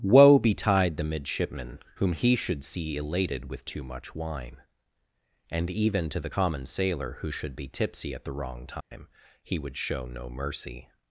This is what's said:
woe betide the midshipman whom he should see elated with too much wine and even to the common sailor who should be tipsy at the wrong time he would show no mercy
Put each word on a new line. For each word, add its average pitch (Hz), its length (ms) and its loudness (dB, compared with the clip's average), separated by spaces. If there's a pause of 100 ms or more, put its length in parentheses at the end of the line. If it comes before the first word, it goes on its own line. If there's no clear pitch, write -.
woe 139 360 10
betide 98 580 4
the 80 60 -2
midshipman 71 720 -4 (200)
whom 92 160 2
he 123 220 4
should 80 280 -4
see 78 340 -2
elated 73 540 -2
with 65 140 -8
too - 180 -6
much 64 340 -10
wine 73 460 -8 (880)
and 85 200 -2
even 95 380 0
to 78 140 -2
the - 80 -6
common 78 400 -2
sailor 73 540 -2
who 78 100 -4
should 71 240 -6
be 69 120 -8
tipsy - 460 -4
at 64 100 -10
the 69 100 -8
wrong 64 340 -8
time - 400 -12 (360)
he 92 140 -4
would 69 180 -6
show 67 300 -4
no 62 240 -10
mercy 64 640 -6 (200)